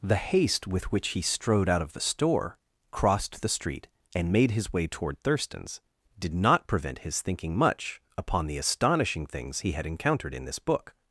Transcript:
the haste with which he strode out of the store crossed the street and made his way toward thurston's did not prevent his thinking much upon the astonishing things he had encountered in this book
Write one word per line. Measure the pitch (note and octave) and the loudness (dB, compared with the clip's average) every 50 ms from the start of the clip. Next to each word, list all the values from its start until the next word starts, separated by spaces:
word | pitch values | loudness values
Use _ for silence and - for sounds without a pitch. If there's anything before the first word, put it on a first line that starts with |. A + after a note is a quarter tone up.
| - | 2
the | F#2+ G#2 | 2 0
haste | F2+ - - - F#3 F3 G#2 - - - | 2 2 2 2 4 4 4 0 -2 -2
with | G2 F#2 F#2 - - | -2 -2 -2 0 0
which | - G2 - - | -2 0 -2 -2
he | - F#2 | -4 -2
strode | E2+ - - - - A#2+ G#2+ G2+ F#2+ F2+ | -2 -2 -2 -2 2 2 4 4 6 4
out | F2+ F2 | 4 2
of | E2 D#2 - | 0 -4 -6
the | - | -6
store | - - - - D3 E3 D#3+ - - - - _ _ _ _ _ _ _ | -4 -4 -2 0 0 2 2 0 0 -4 -8 _ _ _ _ _ _ _
crossed | - - - G2+ F#2+ G2+ - - - - - | -4 2 4 4 4 4 0 -6 -8 -6 -2
the | G#2+ | -2
street | - - - E2+ C#2 - - _ _ _ _ _ - | -2 -2 -2 -4 -6 -6 -10 _ _ _ _ _ -2
and | F2+ E2+ E2+ | 0 2 4
made | F#2+ A2 C3 A#2+ | 4 4 4 4
his | G#2 A2+ G2+ - - | 2 0 -2 0 -2
way | F2+ E2 | -2 -2
toward | D#2+ - - F2 D2+ C#2 - | -2 -4 -4 -4 -4 -4 -2
thurston's | _ C3+ D3+ C#3 - - - G1+ G1+ - - - _ _ _ _ _ _ _ | _ 0 0 0 -2 -6 -8 -12 -10 -12 -14 -14 _ _ _ _ _ _ _
did | - F#2+ E2+ D#2 | -6 -6 -2 0
not | F2 F#2+ A#2 D#3+ F3 _ | 2 4 4 4 4 _
prevent | - - F2 C#2+ C#2+ C2 - | 0 -2 -2 0 -4 -8 -8
his | - D#2+ - - | -8 -6 -6 -4
thinking | - - F#2 - - D#2+ E2 | -2 -4 -4 -4 -4 -4 0
much | G#2 D#3 - - - - - - - _ _ _ | 2 2 2 2 0 -8 -12 -12 -14 _ _ _
upon | - - - - F2+ D#2 | -8 -4 0 0 0 0
the | D2+ D2 | 0 -4
astonishing | C#2 - - - _ A#2 C3 E3+ D#3+ B2 - - D#2+ D2+ | -2 -2 -2 0 _ 2 2 4 2 2 0 -2 -4 -6
things | - - C2 A#1+ C2+ C2+ | -6 -8 -8 -8 -6 -8
he | - - G2 D2+ | -4 -2 -2 -2
had | D#2 D#2 | -2 -4
encountered | D#2+ D#2+ - - C#3+ D#3 - - D3 | -6 -6 -2 0 0 0 0 -2 -8
in | B2+ - C3 | -8 -8 -8
this | C3+ B2+ - | -8 -10 -6
book | _ - D#3 - _ - _ _ _ _ | _ -2 -2 -2 _ -12 _ _ _ _